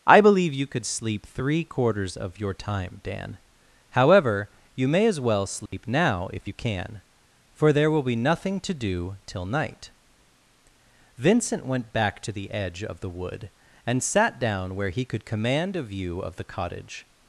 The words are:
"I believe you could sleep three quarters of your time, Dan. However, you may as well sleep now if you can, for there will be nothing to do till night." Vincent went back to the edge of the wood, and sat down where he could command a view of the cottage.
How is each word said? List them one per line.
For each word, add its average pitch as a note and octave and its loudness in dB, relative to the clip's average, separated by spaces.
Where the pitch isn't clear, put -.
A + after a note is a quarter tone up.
"I F3+ 12
believe F#3+ 6
you C3+ -2
could A#2 -6
sleep A2 -4
three D3 -2
quarters G#2 -2
of G#2 -8
your G2+ -4
time, G2 -6
Dan. G2 -10
However, C3 6
you B2+ -2
may F3 4
as G3+ 0
well G#2+ 2
sleep - -10
now A2+ 0
if G2 -10
you G2+ -8
can, G2 -6
for D3+ 4
there D3+ 4
will D#3 2
be B2 0
nothing E3+ -2
to F#3+ -6
do F#2+ -4
till F2+ -8
night." B2+ -6
Vincent G3 2
went B2+ -4
back G#2+ 0
to G#2+ -8
the G2 -10
edge F#2+ -6
of F2+ -10
the F#2+ -8
wood, F2+ -10
and B2 0
sat A3 0
down F#2+ -2
where G2 -2
he B2 -4
could - -6
command C#3 -2
a D#3 -4
view F#2+ -6
of F2+ -8
the - -12
cottage. F#2 -10